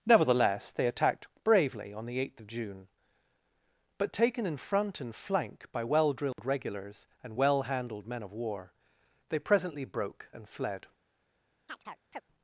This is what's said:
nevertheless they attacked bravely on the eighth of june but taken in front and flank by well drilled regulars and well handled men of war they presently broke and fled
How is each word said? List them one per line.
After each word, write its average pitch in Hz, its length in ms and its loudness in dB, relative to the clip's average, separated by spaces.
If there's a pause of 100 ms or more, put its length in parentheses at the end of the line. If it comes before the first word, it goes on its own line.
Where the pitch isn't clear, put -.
nevertheless 123 640 6
they 131 160 0
attacked - 400 0 (160)
bravely 127 500 2
on 107 120 -8
the 123 140 -4
eighth 131 220 -6
of 107 80 -16
june 104 400 -8 (1080)
but 196 160 -2
taken 233 340 2
in 156 100 -2
front 202 440 -2
and 120 120 -6
flank 143 600 -4
by 117 100 -2
well 147 300 4
drilled 131 320 -4
regulars 104 640 -4 (140)
and 110 160 -10
well 139 280 2
handled 120 440 -6
men 120 160 -6
of 98 100 -12
war 104 400 -6 (580)
they 156 80 -2
presently 156 480 0
broke 104 460 -6
and 113 180 -16
fled 104 380 -6 (1600)